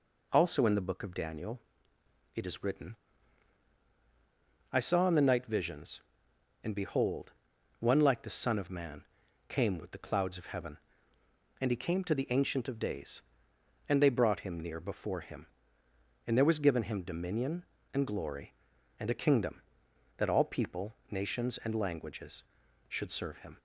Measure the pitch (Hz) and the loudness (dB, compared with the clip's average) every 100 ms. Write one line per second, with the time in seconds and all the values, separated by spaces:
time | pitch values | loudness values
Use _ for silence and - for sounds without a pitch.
0 | _ _ _ 143 175 - 117 104 92 92 | _ _ _ 4 4 4 4 4 0 -4
1 | 92 92 80 78 92 123 _ _ _ _ | -4 -4 -4 -4 -8 -8 _ _ _ _
2 | _ _ _ - 92 - 98 - 80 113 | _ _ _ -6 -6 -4 -4 -4 -10 -14
3 | _ _ _ _ _ _ _ _ _ _ | _ _ _ _ _ _ _ _ _ _
4 | _ _ _ _ _ _ _ 131 - 175 | _ _ _ _ _ _ _ -2 2 4
5 | 185 165 139 127 - 107 82 76 - - | 4 4 6 4 2 -2 -2 -8 -10 -14
6 | _ _ _ _ _ _ - 101 95 135 | _ _ _ _ _ _ -6 -4 -2 0
7 | 107 80 - _ _ _ _ _ 117 143 | 0 -2 -10 _ _ _ _ _ 2 6
8 | 147 127 107 - 123 107 90 90 82 73 | 4 2 -2 0 0 0 -2 -6 -6 -10
9 | _ _ _ _ _ - 113 90 - - | _ _ _ _ _ 0 2 0 -6 -14
10 | - 104 95 92 - 92 87 78 _ _ | -2 0 0 -4 -8 -8 -8 -14 _ _
11 | _ _ _ _ _ _ 131 123 - 185 | _ _ _ _ _ _ -2 0 0 -2
12 | 180 143 135 127 139 135 123 113 101 69 | 0 -2 2 0 2 -2 -4 -4 -4 -4
13 | - - _ _ _ _ _ _ - 143 | -8 -10 _ _ _ _ _ _ 0 4
14 | 143 123 117 98 98 85 82 82 90 - | 4 4 2 2 -4 -6 -6 -6 -8 -6
15 | 107 92 - 76 78 _ _ _ _ _ | -4 -4 -6 -14 -16 _ _ _ _ _
16 | _ _ - 117 143 151 143 123 95 104 | _ _ 0 4 4 6 4 4 -2 -4
17 | 87 82 87 107 131 175 - _ _ 139 | -4 -4 -2 -2 -2 -4 -10 _ _ -2
18 | 131 104 80 71 - _ _ _ _ _ | -2 -2 -4 -6 -10 _ _ _ _ _
19 | 110 120 - 131 87 - _ _ _ _ | -4 0 4 4 2 -6 _ _ _ _
20 | _ - 98 98 170 - 113 90 104 - | _ -2 2 2 2 0 -2 -4 -8 -10
21 | _ 95 101 - 123 120 113 110 95 82 | _ -4 -2 -2 -2 -2 -4 -2 -2 -4
22 | 78 - 73 - _ _ _ _ _ - | -8 -10 -12 -12 _ _ _ _ _ -8
23 | 98 - 82 73 85 76 | -4 -4 -4 -8 -16 -16